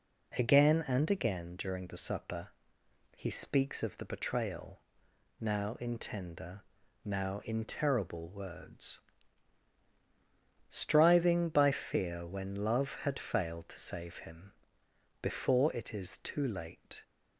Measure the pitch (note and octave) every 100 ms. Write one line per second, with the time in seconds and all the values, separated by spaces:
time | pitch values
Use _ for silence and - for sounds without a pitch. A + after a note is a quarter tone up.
0 | _ _ _ - A#2 C#3+ D3 D#3+ C#3+ B2+
1 | D#3 G3 A2+ F#2 E2+ F2+ F#2+ F#2 F2+ F2
2 | - F#2+ - F2 G2 _ _ _ _ _
3 | _ _ - - - C#3 C3+ - A2 -
4 | G#2 G2+ - B2 A2 E2 E2 F#2 _ _
5 | _ _ _ _ A2 G#2 G2+ - A#2+ A#2
6 | - G#2 F2+ E2 F2 G2 _ _ _ _
7 | G#2 G2 F#2+ G2 - A2+ A2 - D3+ B2
8 | F2+ E2+ E2+ G2+ F#2+ E2 F#2 F2+ - -
9 | _ _ _ _ _ _ _ _ _ _
10 | _ _ _ _ _ _ _ - - D3+
11 | E3 F3 F3 E3+ E3+ D3+ C#3+ C3+ - A2
12 | F2+ F2 E2+ G2 F#2+ G2 G#2 A#2+ C#3 -
13 | C#3+ C3+ - A2 E2+ E2 - - - F2
14 | E2+ - - E2 G2 _ _ _ _ _
15 | _ _ G2 - - B2+ C#3 B2 - G#2
16 | F#2 - - - C#3 F#2+ E2 - _ -
17 | - _ _